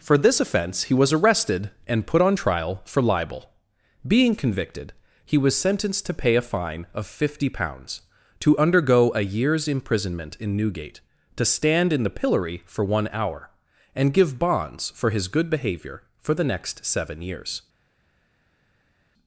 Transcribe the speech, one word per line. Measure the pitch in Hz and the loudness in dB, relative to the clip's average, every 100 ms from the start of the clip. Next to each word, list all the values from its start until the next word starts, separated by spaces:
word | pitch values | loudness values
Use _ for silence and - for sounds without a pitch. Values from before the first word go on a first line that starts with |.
For | - 147 | 4 4
this | 208 262 | 6 4
offense | - 95 85 - | 0 0 -2 -6
he | - | 0
was | 127 135 | 4 4
arrested | 156 214 208 - 92 104 - - | 4 4 2 0 -4 -4 -12 -4
and | 113 101 | -2 2
put | 165 | 4
on | 185 | 4
trial | 202 - 85 82 95 | 2 0 0 -2 -6
for | - 143 | -2 0
libel. | 120 90 80 67 - _ _ _ _ _ 123 | 2 0 -2 -8 -16 _ _ _ _ _ 2
Being | 233 247 214 | 4 4 2
convicted, | 131 95 82 - 71 - _ _ | 0 0 -4 -8 -14 -18 _ _
he | _ 147 | _ 2
was | 135 - | 2 2
sentenced | 185 202 202 190 | 0 0 -2 -4
to | - | -6
pay | 165 123 117 | -2 2 2
a | |
fine | - 98 85 80 85 | 0 -6 -6 -8 -10
of | - | -10
fifty | 107 - 147 - 139 | -10 -4 -4 -2 -6
pounds, | - 82 65 65 - _ _ _ _ | -4 -8 -8 -14 -16 _ _ _ _
to | - - | 2 4
undergo | 156 175 135 123 120 | 4 2 4 4 4
a | 110 | 2
year's | 101 104 135 160 151 | -2 -2 0 0 -2
imprisonment | 139 - 110 98 87 78 - | -4 -2 -2 -2 -6 -10 -10
in | 107 | -4
Newgate, | 101 107 82 76 - _ _ _ | -2 -2 -4 -12 -18 _ _ _
to | - | -4
stand | 120 - 151 160 180 | -2 0 2 2 2
in | 147 | 0
the | 110 | -2
pillory | - 269 147 87 85 | -2 0 0 -2 -8
for | - - | -10 -4
one | 98 107 104 | 0 0 -2
hour, | 110 101 78 - _ _ _ _ | -4 -6 -6 -16 _ _ _ _
and | - 139 | 0 2
give | 143 170 123 | 4 2 2
bonds | 175 135 76 60 - | 0 0 -2 -8 -12
for | - 117 | -2 -2
his | 104 90 | 0 -2
good | 147 165 | -2 -2
behavior | 156 110 85 69 67 _ _ | -2 -4 -6 -10 -16 _ _
for | - | -4
the | 156 | -2
next | 147 92 - - | 0 -2 -8 -10
seven | - - 80 78 | -6 -4 -4 -8
years. | 90 80 - - _ _ _ _ _ _ _ _ _ _ _ _ _ _ _ _ | -8 -10 -10 -12 _ _ _ _ _ _ _ _ _ _ _ _ _ _ _ _